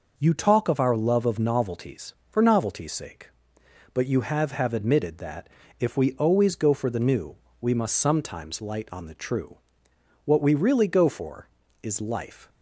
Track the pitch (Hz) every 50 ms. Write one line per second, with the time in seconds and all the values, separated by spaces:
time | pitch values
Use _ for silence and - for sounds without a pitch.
0 | _ _ _ _ 143 160 160 - - 208 208 214 214 - 151 - 131 127 120 110
1 | 110 117 120 120 117 120 107 98 110 117 117 123 113 98 87 - - - - -
2 | - - _ _ _ _ _ 214 226 226 226 - 113 98 - - 82 76 - -
3 | 76 - - _ - - _ _ _ _ _ _ _ _ _ - - _ _ 127
4 | 131 135 135 131 117 - 156 151 156 143 - - 135 117 117 110 101 113 139 151
5 | - 85 80 - 90 80 78 82 - _ - - - - _ _ 123 120 - 139
6 | 131 139 131 - 147 165 180 202 202 196 170 _ - 147 143 - - 127 117 117
7 | 117 131 135 104 80 76 73 _ _ _ _ _ - 120 123 117 113 110 - -
8 | - 143 156 156 147 - - 85 78 78 78 - 110 104 107 110 110 - 107 92
9 | 85 78 80 - - - 127 104 76 - - _ _ _ _ _ _ _ _ _
10 | _ _ _ _ _ - 147 151 147 143 151 139 170 240 285 247 220 180 165 190
11 | 175 147 - - 87 78 69 50 - _ _ _ _ _ _ _ - 113 101 -
12 | 110 107 117 101 - - - - - _ _ _